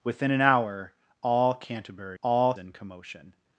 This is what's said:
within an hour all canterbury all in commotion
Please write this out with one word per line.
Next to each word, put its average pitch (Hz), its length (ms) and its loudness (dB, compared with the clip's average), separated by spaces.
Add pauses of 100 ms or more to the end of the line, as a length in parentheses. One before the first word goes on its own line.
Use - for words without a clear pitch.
within 135 280 -2
an 135 100 2
hour 110 540 2 (260)
all 123 320 2
canterbury 98 680 -12
all 123 340 2
in 92 160 -14
commotion 90 640 -18 (260)